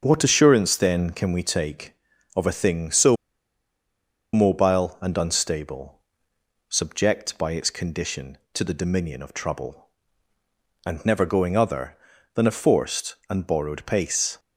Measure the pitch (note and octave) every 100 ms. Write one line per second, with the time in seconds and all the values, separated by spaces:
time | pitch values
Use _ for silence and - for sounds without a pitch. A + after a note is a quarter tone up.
0 | C3 D3+ C3+ - D3+ B2 F#2 - F#2+ F2
1 | F2 E2+ F#2+ F2 - F2+ D2+ D2+ - _
2 | _ _ _ - F#2 - G2 E2+ E2 -
3 | C#3 A#2 _ _ _ _ _ _ _ _
4 | _ _ _ A2 G2+ F2 F#2+ F#2 F2 -
5 | F#2 F2 E2+ - - D#2 D2 C2+ C#2 _
6 | _ _ _ _ _ _ _ - D#2 -
7 | G#2 - - - D#2+ E2 - - F2+ D#2
8 | D#2 - C2 - _ - F2 D#2+ F2 F#2
9 | E2+ C2 C#2 - E2 D2 B1+ - _ _
10 | _ _ _ _ _ _ _ _ - D#2+
11 | A2 G#2+ F2+ G2 F2+ G2+ A2 C#2 C2 _
12 | _ _ _ - A2+ - D#3+ F2+ B1 -
13 | - - _ F#2+ E2+ D#2+ D2+ D2+ - G#2+
14 | D#2+ - - - _